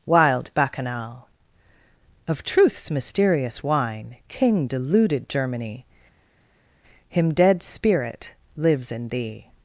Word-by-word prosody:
Wild 155 -6 +4
Bacchanal 125 -4 -4 1.0
of 160 -4 -4
truth's 385 -1 +2
mysterious 150 - +1
wine, 125 -6 -3
King 225 - +1
deluded 140 - 0
Germany, 125 -3 -5 1.2
Him 165 -2 0
dead 180 +2 +4
spirit 170 - +1 0.2
lives 150 -6 0
in 115 +1 -8
thee. 115 -2 -8
135 Hz, 95 wpm, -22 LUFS, 120-170 Hz, 1.2 s, Wild